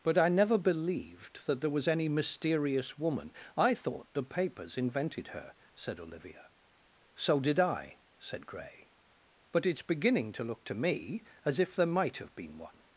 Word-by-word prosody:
"But 165 +2 +3
I 165 -1 +8
never 205 +5 +6
believed 170 - -2
that 135 - 0
there 155 - +1
was 145 0 -1
any 160 -1 +3
mysterious 150 -3 0
woman, 150 - -2 0.2
I - - +5
thought - - -7
the 140 - 0
papers 180 +2 -4
invented 140 +4 -2
her," - - -12 0.2
said - - -8
Olivia. 85 -1 -16 0.6
"So 145 -3 +3
did 150 +4 +2
I," 180 -1 +1 0.2
said - - -9
Grey. - - -14 0.6
"But 170 +2 +2
it's 170 -8 +1
beginning 160 - +2
to 125 - -5
look 115 0 -7
to - - -5
me 215 +5 -2 0.2
as 145 -3 +1
if 185 +1 +1
there 175 -3 +4
might 185 +2 +1
have - - -13
been 80 +1 -12
one." - - -16
155 Hz, 170 wpm, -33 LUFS, 130-175 Hz, 0.6 s, I